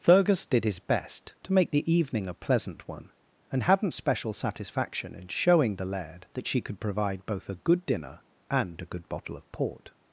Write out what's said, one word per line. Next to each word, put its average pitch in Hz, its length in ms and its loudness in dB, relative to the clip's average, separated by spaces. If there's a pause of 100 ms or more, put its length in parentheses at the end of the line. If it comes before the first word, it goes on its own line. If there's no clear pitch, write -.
Fergus 190 460 6
did 120 160 2
his 104 160 0
best - 640 -4
to 185 100 -4
make 190 160 4
the 147 200 0
evening 139 360 2
a 92 80 -6
pleasant - 540 -2
one, 80 240 -12 (400)
and 131 100 0
hadn't 190 320 2
special - 420 -2
satisfaction - 800 -6
in 90 140 -14
showing 147 480 4
the 92 100 -4
laird 87 500 -6
that - 120 -6
she 123 140 0
could - 180 -10
provide 101 480 -2
both 101 220 -4
a 95 80 -6
good 180 280 2
dinner 78 380 -4 (260)
and 95 320 -2
a 85 40 -8
good 85 240 -10
bottle 78 260 -8
of - 160 -16
port. - 400 -6 (220)